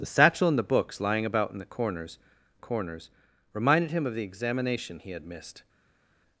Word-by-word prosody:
The 140 - -7
satchel 165 +5 +7
and 155 -5 +3
the 115 - +2
books 95 - 0
lying 110 +2 0
about 110 -3 0
in 100 - -10
the 95 - -11
corners 85 -9 -5 0.4
corners 85 -8 -6 0.5
reminded 150 +9 +4
him 170 -3 -1
of 125 - -3
the 115 - -4
examination 120 -1 -3
he 95 +3 -12
had 85 -3 -10
missed... 85 -3 -14
110 Hz, 180 wpm, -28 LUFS, 90-125 Hz, 0.5 s, satchel